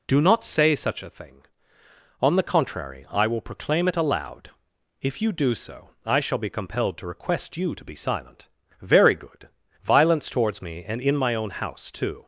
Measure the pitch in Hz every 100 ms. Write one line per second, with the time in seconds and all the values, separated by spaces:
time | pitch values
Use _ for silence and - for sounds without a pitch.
0 | - 139 165 226 - - 156 151 120 -
1 | 90 - 76 67 _ _ _ _ _ _
2 | _ _ 135 180 180 170 131 92 71 67
3 | 67 101 107 117 - 95 - 160 180 170
4 | 160 90 65 60 - _ _ _ _ _
5 | 135 - 220 180 135 113 - - - _
6 | 110 131 143 127 104 - 98 123 107 85
7 | 90 - - 165 - - 180 - - 78
8 | - 98 65 - - _ _ _ 95 165
9 | 180 87 - - - _ _ _ - 127
10 | 165 160 - 131 110 101 87 82 90 117
11 | 135 143 127 113 110 - 98 - - -
12 | 110 71